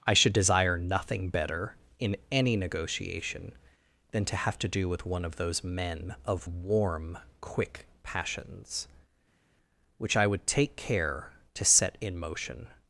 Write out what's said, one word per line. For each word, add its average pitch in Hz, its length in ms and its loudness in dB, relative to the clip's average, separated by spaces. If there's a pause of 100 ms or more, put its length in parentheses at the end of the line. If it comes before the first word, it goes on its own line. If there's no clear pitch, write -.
I 110 80 6
should 104 200 6
desire 92 460 6
nothing 92 500 -2
better, 85 480 -2 (240)
in 101 160 0 (160)
any 127 240 2
negotiation, 87 960 -4 (580)
than 104 160 2
to - 100 -4
have - 220 -2
to 98 100 -2
do 92 200 0
with 87 180 -4
one 87 180 -2
of 82 120 -6
those 85 280 -4
men 87 500 -6 (120)
of 90 220 -2
warm, 87 720 0 (220)
quick - 480 -4 (160)
passions; - 880 -6 (1080)
which - 180 0
I 104 100 6
would 101 200 0
take - 300 2
care 78 560 -2 (220)
to - 100 -6
set - 360 6
in 95 180 -4
motion. 82 500 -8 (220)